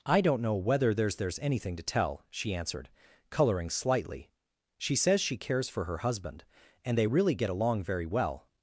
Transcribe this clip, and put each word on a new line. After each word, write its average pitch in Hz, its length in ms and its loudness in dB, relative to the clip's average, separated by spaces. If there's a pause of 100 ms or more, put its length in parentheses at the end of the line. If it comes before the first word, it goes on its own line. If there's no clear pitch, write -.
"I 160 140 4
don't 147 220 2
know 110 140 2
whether 113 400 2
there's 107 220 0
there's 92 200 -4
anything 120 380 -2
to 82 80 -12
tell," 78 480 -2
she 101 240 -4
answered, 82 340 -6 (400)
coloring 95 400 2
slightly. 82 600 -4 (480)
"She - 160 -2
says 190 260 2
she - 160 -2
cares 127 320 -2
for 98 140 -4
her 80 160 -4
husband, 101 440 -6 (400)
and 120 140 0
they 113 80 4
really 143 320 4
get 101 140 0
along 104 340 0
very 87 220 -2
well. 82 420 -2 (160)